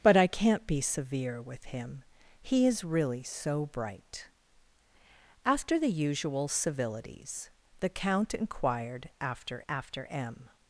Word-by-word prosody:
But 210 -3 +11
I 185 -1 +10
can't 215 +4 +4
be 150 -7 0
severe 130 -4 -1
with 125 +2 -13
him, 130 +1 -9 0.4
he 260 -1 +5
is 240 -6 +4
really 155 -7 0
so 150 +3 -2
bright." 110 -8 -8 1.2
After 285 +5 +4
the 300 -6 +3
usual 145 -3 0
civilities, 125 -7 -2 0.3
the 185 - +1
count 195 +4 +1
inquired 125 - -2
after - - -5
after 130 -1 -5
M. 125 -4 -7
145 Hz, 125 wpm, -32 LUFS, 125-195 Hz, 1.2 s, But